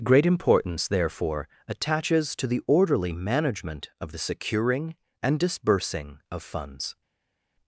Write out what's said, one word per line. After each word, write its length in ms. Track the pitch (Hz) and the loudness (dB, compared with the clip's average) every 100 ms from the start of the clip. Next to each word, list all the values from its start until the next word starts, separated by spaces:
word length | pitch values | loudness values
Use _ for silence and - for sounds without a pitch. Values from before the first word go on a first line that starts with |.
Great 220 | 110 131 | 6 6
importance, 600 | 165 175 - 101 90 82 - | 6 2 4 4 4 -6 0
therefore, 600 | 98 82 - 85 76 71 _ - | 0 0 -2 -4 -4 -8 _ -12
attaches 680 | - - 156 - 165 151 | -8 -2 -2 2 2 0
to 120 | - 120 | -6 -2
the 140 | 120 | -2
orderly 480 | - 156 190 127 90 | 4 4 4 2 0
management 760 | 85 92 131 160 101 85 76 - _ | -4 -2 0 -2 -4 -8 -10 -14 _
of 140 | 78 | -10
the 60 | 80 | -8
securing 800 | - 87 - 110 117 131 160 160 _ _ | -6 -6 -2 0 0 -2 -4 -12 _ _
and 160 | 127 147 | -2 0
disbursing 840 | 180 - 117 98 - 80 73 71 _ | 0 0 2 2 0 -8 -10 -16 _
of 100 | 87 | -12
funds. 540 | - 82 71 67 - - _ _ _ _ _ _ | -8 -8 -8 -12 -14 -14 _ _ _ _ _ _